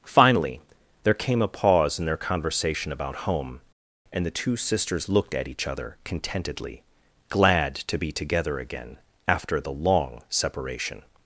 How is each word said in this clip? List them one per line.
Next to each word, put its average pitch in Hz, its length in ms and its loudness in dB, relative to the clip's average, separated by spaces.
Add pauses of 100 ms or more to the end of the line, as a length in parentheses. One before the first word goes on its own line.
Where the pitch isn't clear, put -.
Finally 92 580 6 (420)
there 107 100 6
came 120 280 0
a 104 60 2
pause 87 520 4
in 85 60 -2
their 80 120 0
conversation 80 760 -2
about 69 360 -6
home 69 320 -2 (520)
and 90 140 -2
the 82 60 -2
two - 240 -2
sisters - 540 -4
looked 98 240 2
at 67 140 -4
each - 200 -8
other - 360 -8
contentedly, 76 800 -8 (460)
glad 87 460 4
to - 220 -6
be 78 140 -4
together 76 480 -2
again 60 380 -12 (300)
after 80 340 0
the 71 100 -6
long 71 580 0
separation. 65 720 -6 (240)